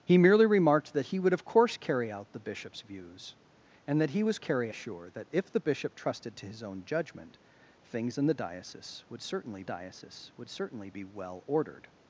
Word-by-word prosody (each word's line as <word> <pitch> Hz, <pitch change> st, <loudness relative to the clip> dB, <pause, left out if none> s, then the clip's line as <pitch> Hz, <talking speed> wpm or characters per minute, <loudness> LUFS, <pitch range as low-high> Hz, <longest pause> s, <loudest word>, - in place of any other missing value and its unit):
He 180 Hz, -, +7 dB
merely 200 Hz, +5 st, +9 dB
remarked 155 Hz, -9 st, +4 dB
that 140 Hz, -4 st, -1 dB
he 190 Hz, -, -3 dB
would 185 Hz, 0 st, +3 dB
of 180 Hz, -, -2 dB
course 230 Hz, +1 st, +5 dB
carry 120 Hz, -4 st, -2 dB
out 100 Hz, -1 st, -12 dB
the -, -, -12 dB
bishop's -, -, -10 dB
views, 95 Hz, -2 st, -16 dB, 0.5 s
and 145 Hz, +2 st, +2 dB
that 155 Hz, -2 st, +1 dB
he 205 Hz, +8 st, 0 dB
was 220 Hz, -1 st, 0 dB
carry 120 Hz, -3 st, -2 dB
sure 85 Hz, +1 st, -12 dB
that -, -, -13 dB
if -, -, -2 dB
the -, -, +1 dB
bishop -, -, -3 dB
trusted -, -, -6 dB
to -, -, -13 dB
his 110 Hz, +4 st, -14 dB
own 95 Hz, -3 st, -11 dB
judgment 150 Hz, -, -6 dB, 0.5 s
things 120 Hz, +3 st, -6 dB
in 140 Hz, -, +1 dB
the 160 Hz, -, +4 dB
diocese 90 Hz, -, -11 dB
would 120 Hz, +1 st, -14 dB
certainly 120 Hz, -, -8 dB
diocese 90 Hz, 0 st, -13 dB
would -, -, -15 dB
certainly 120 Hz, -, -9 dB
be 100 Hz, +1 st, -12 dB
well 95 Hz, -2 st, -13 dB
ordered. 150 Hz, +2 st, -3 dB
125 Hz, 200 wpm, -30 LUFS, -, 0.5 s, merely